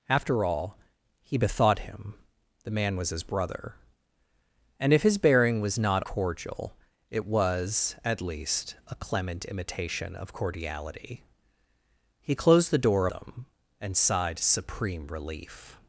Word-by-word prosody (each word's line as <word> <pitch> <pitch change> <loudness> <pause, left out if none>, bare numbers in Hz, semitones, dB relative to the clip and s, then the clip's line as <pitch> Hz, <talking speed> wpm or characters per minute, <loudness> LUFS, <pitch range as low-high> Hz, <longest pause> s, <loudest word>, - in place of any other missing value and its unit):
After - - +2
all, - - -3 0.5
he - - -3
bethought - - +3
him, 105 0 -13 0.5
the 115 - -9
man 100 -3 -1
was 90 -2 -2
his 80 0 -5
brother. - - -5 1.0
And 135 +3 +4
if 155 - +6
his 215 -1 +5
bearing 125 - +5
was 105 +1 -1
not 95 -4 +1
cordial, 90 -5 -6 0.4
it 110 -1 -3
was, 95 -1 0
at 115 -5 -2
least, 80 -4 -3
a - - -10
clement 90 -1 -5
imitation 90 -2 -6
of - - -12
cordiality. 75 -1 -8 1.0
He 140 - -2
closed 170 +4 +6
the 150 - +4
door 100 -7 +3
them, 125 +7 -10 0.3
and 95 -3 -7
sighed 85 -2 +3
supreme 85 -8 0
relief. 80 0 -11
100 Hz, 130 wpm, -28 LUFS, 85-115 Hz, 1.0 s, if